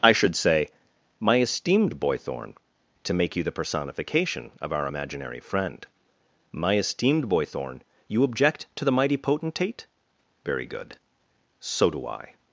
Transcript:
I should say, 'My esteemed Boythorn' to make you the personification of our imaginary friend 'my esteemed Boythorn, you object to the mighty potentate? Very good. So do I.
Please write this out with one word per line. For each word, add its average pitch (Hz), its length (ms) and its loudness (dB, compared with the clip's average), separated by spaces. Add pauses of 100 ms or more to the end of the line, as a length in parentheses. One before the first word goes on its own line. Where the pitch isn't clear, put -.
I 113 100 10
should 98 220 4
say, 80 360 2 (480)
'My 113 220 4
esteemed 156 580 0
Boythorn' 64 560 -4 (480)
to 95 100 -4
make 87 220 0
you 85 80 0
the 80 80 0
personification 76 1000 -4 (100)
of 73 120 -6
our 73 140 -2
imaginary 69 560 -6
friend 92 440 -4 (680)
'my 90 260 0
esteemed 135 480 0
Boythorn, 73 560 -2 (260)
you 110 160 2
object 135 440 0 (100)
to - 80 -6
the 135 100 2
mighty 139 220 2
potentate? 160 720 -4 (580)
Very 67 200 -2
good. 57 320 -12 (600)
So - 320 2
do 67 160 -8
I. - 280 -12 (180)